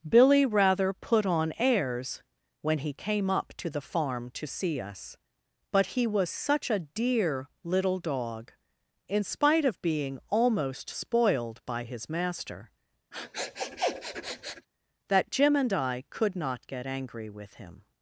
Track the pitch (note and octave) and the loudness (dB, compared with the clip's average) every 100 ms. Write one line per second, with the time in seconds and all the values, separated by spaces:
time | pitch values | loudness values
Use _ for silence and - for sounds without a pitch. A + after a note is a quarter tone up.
0 | D#3 A#3 C4+ C#4+ C4+ G#3 G3 F#3 F#3+ F#3+ | 8 8 10 8 6 4 4 4 0 -2
1 | - A3+ F#3+ E3 D#3+ - C4 A3+ C3+ B2 | 2 2 4 2 0 0 2 2 0 -4
2 | B2+ - _ _ _ _ D3+ D#3 D3 C#3 | -6 -10 _ _ _ _ -2 0 -2 -6
3 | G#3 G#3+ F#3+ F#3+ - - E3+ C#3+ - E3+ | -2 0 0 0 -2 -8 -4 -4 -4 -2
4 | D3 B2 B2 - D3+ - F3+ C#3+ G2+ G2+ | -2 -4 -6 -8 -10 -4 -4 -2 -6 -10
5 | - - _ _ _ _ _ G3 G3 - | -16 -18 _ _ _ _ _ 0 2 0
6 | A#3+ G#3 F3 - - D4 - G#3 D3+ - | 0 0 0 -4 -2 -2 0 -4 -4 -4
7 | B3 B3 F3 C3+ C3+ _ E3+ F#3 F#3 F#3 | 0 2 2 -2 -6 _ -2 0 2 -2
8 | E3 C3+ A#2 A2+ A#2 _ _ _ _ _ | -2 -2 -2 -6 -12 _ _ _ _ _
9 | - G#3 G3+ - D4 D#4+ C#4+ - F3 D#3 | -2 -2 -2 0 2 4 2 0 -2 0
10 | C#3 C3+ _ G#3+ B3 G#3 C3+ C3 - - | -2 -6 _ 2 4 2 0 -4 -10 -10
11 | - A#3 A3+ C3+ A#2 A2+ - A#2+ A#2+ B2 | -2 2 4 2 -2 -8 -6 -6 -4 -10
12 | - D#3+ F3+ F3 - F#2+ A#2 _ _ _ | -6 -2 -2 -4 -10 -12 -14 _ _ _
13 | _ - - - - - - - - - | _ -14 -12 -10 -10 -6 -8 -2 -2 -2
14 | - - - - - - _ _ _ _ | -12 -10 -10 -10 -12 -16 _ _ _ _
15 | _ G3 - - C#4+ C#4+ B3+ F3+ C3 B2+ | _ 0 2 2 4 4 2 0 -2 -4
16 | - - G#3+ F3+ D3 B2 - B2+ C3 C3+ | -8 -2 -2 0 -4 -4 -6 -8 -4 -6
17 | C3 A#2 A2 G#2 G#2 - F2+ F2 _ _ | -6 -8 -10 -10 -14 -14 -16 -16 _ _